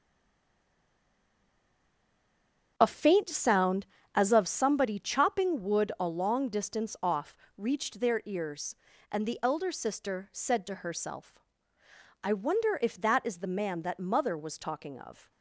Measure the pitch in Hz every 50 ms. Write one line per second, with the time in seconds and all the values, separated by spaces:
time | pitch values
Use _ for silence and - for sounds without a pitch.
0 | _ _ _ _ _ _ _ _ _ _ _ _ _ _ _ _ _ _ _ _
1 | _ _ _ _ _ _ _ _ _ _ _ _ _ _ _ _ _ _ _ _
2 | _ _ _ _ _ _ _ _ _ _ _ _ _ _ _ _ - - - -
3 | - 294 349 415 381 - 302 - - 254 208 190 185 185 185 196 - _ _ _
4 | _ _ _ 202 202 196 233 220 185 - - - 262 269 294 269 269 226 208 202
5 | - - - 254 285 415 - - 381 370 339 233 175 196 208 208 214 202 - -
6 | 185 175 165 170 185 202 226 262 277 240 185 208 202 - - 220 226 214 - -
7 | - 180 165 147 151 - - _ - _ _ - 196 233 285 277 - - - 196
8 | 233 240 233 214 - 214 202 175 165 151 147 147 - - - _ _ _ - -
9 | - _ - 208 214 220 240 - - 247 285 320 370 381 - - - 220 - -
10 | - 208 190 185 196 - _ - - - 247 226 185 - 196 185 - 175 160 -
11 | - 160 143 - - - _ - _ _ _ _ _ _ _ _ _ - - -
12 | - - _ _ - 196 214 196 196 277 370 466 440 440 392 - - 226 - -
13 | 180 214 233 262 - 240 190 170 202 190 180 202 208 202 180 165 160 175 - -
14 | 185 185 214 269 285 220 175 151 151 156 - - - 180 156 - - 147 135 -
15 | - 60 - - - _ _ _